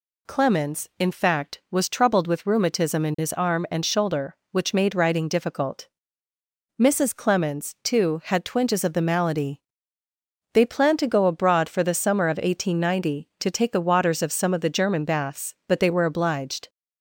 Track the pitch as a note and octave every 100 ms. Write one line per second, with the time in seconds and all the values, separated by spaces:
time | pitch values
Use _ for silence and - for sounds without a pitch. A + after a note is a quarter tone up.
0 | _ _ - - C4+ F3 D3 D3+ - _
1 | F3+ - F#3 D#3 C#3+ - _ F#3 F3+ -
2 | B3 G#3+ D#3+ E3+ G3+ A3 F3 - D#3+ D#3+
3 | D#3 D3+ D#3+ - F3+ E3+ E3+ E3 D#3+ G#3+
4 | G#3 D3+ C3+ _ _ F#3 - F#3+ G3 F#3+
5 | E3 E3+ D#3+ F3 E3 - C3+ - - _
6 | _ _ _ _ _ _ _ - B3 C#4+
7 | C4+ - A3+ F#3+ D#3 C#3+ - - - A#3+
8 | F3 D#3 - F#3 - B3 B3 G3 F3 E3
9 | E3 E3+ E3+ D#3 C#3+ C#3+ _ _ _ _
10 | _ _ _ _ _ A3 A#3 - C#4+ D#4
11 | C4+ G#3+ F#3+ E3 F#3 E3+ D#3+ - F3 E3+
12 | - G3+ E3 D#3 F3+ F3+ G3 E3+ E3+ F#3
13 | F3 C#3+ - _ F#3+ - A#3 F#3 E3+ F3+
14 | F3+ D#3+ D#3+ - F#3 F3+ E3 D3+ F#3+ E3
15 | D3+ D#3 C#3 - - _ - F3+ F3+ F3
16 | E3+ E3 E3+ C#3 C3+ - - _ _ _